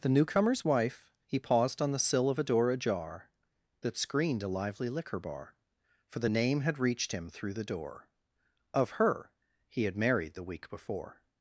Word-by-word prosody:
THE 135 - 0
NEWCOMER'S 195 - +4
WIFE 125 -5 +1 0.2
HE 135 - -1
paused 125 +1 +2
on 145 -1 +1
the 140 - -2
sill 130 0 +6
of 135 +2 0
a 155 - +1
door 120 -2 +3
ajar 95 -10 -3 0.5
That - - -4
screened 140 -6 0
a 100 - -4
lively 100 +6 -4
liquor 160 +7 -5
bar, - - -11 0.5
For - - -8
the 115 -1 +1
name 120 +6 +2
had 150 +1 0
reached 125 -2 0
him 85 -3 -7
through 100 -2 -7
the 110 -1 -5
door - - -8 0.7
Of - - +1
her - - +2 0.3
he 115 - -2
had 100 -1 -2
married 110 - +1
the 90 - -10
week 85 -3 -11
before. - - -10
125 Hz, 185 wpm, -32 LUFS, 105-140 Hz, 0.7 s, sill